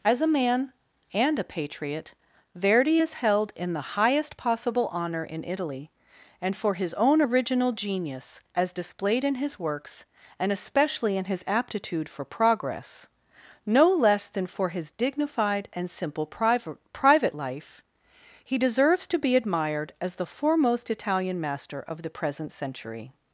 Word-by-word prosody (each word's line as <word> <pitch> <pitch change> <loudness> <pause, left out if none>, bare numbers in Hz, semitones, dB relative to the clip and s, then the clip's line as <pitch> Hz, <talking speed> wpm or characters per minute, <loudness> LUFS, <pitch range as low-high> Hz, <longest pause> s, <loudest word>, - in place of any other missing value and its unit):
As 230 +6 +3
a 315 - +3
man 260 -3 +2 0.4
and 265 +9 +3
a - - -1
patriot 150 -1 -7 0.4
Verdi 235 - +5
is 325 -1 +2
held 210 -4 +2
in 175 -1 -4
the 150 +3 -6
highest 275 +8 +3
possible 240 0 0
honor 170 -2 -4
in 160 0 -8
Italy; 160 -6 -6 0.5
and 190 +1 -1
for 210 -2 0
his 180 -2 -4
own 280 +8 +5
original 255 -2 +3
genius, 185 - -5
as 180 +1 +1
displayed 200 +8 -2
in 280 0 +1
his 285 -1 -4
works, 150 -3 -6 0.3
and 190 +2 0
especially 225 0 +1
in 190 - -3
his 185 -2 -4
aptitude 205 -7 -2
for 140 - -9
progress, 225 +8 0 0.6
no 275 - +7
less 210 - +4
than 190 -2 -3
for 185 0 -2
his 170 -4 -7
dignified 235 - -1
and 180 0 -5
simple 155 -3 -5
private 230 +7 0 0.2
private 280 - +5
life, 140 0 -9 0.6
he 265 - -1
deserves 270 +8 +4
to 360 -3 +1
be 270 -5 +3
admired 155 -9 -1
as 180 +1 -5
the 180 -2 -4
foremost 270 -7 +2
Italian 185 -4 -1
master 140 -2 -6
of 165 +1 -9
the 160 - -6
present 155 -1 -5
century. 130 -3 -9
205 Hz, 150 wpm, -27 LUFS, 165-250 Hz, 0.6 s, no